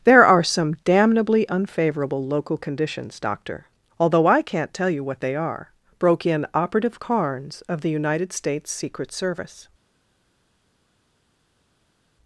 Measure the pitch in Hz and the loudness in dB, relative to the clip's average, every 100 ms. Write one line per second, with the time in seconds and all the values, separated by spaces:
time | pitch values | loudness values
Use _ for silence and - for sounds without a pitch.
0 | 233 254 - 180 165 - 156 160 - 185 | 8 8 8 6 2 -2 -2 -2 2 4
1 | 220 226 214 220 208 185 196 - 160 151 | 4 2 2 0 0 -2 -2 0 -2 0
2 | 139 139 135 147 - 151 - 143 156 - | -4 -4 -2 -4 -2 -6 -6 -4 -6 -6
3 | 127 - 110 101 - 78 _ _ _ _ | -12 -8 -6 -6 -10 -14 _ _ _ _
4 | 170 165 160 226 214 180 131 - 185 147 | 2 4 4 4 2 -6 -6 -4 -4 -2
5 | 135 131 131 139 160 117 - _ _ _ | -6 -6 -4 -4 -6 -8 -14 _ _ _
6 | 180 170 170 156 143 151 175 220 233 - | 2 2 0 -2 -2 -2 0 -2 -2 -6
7 | - 233 151 131 143 - - 170 160 156 | -4 -2 -2 -4 -10 -16 -8 -4 -2 -2
8 | 151 156 180 - 156 147 - - 147 - | -2 -2 -4 -6 -6 -6 -8 -10 -10 -10
9 | 135 - 185 175 - - - _ _ _ | -10 -6 -6 -6 -12 -16 -20 _ _ _
10 | _ _ _ _ _ _ _ _ _ _ | _ _ _ _ _ _ _ _ _ _
11 | _ _ _ _ _ _ _ _ _ _ | _ _ _ _ _ _ _ _ _ _
12 | _ _ | _ _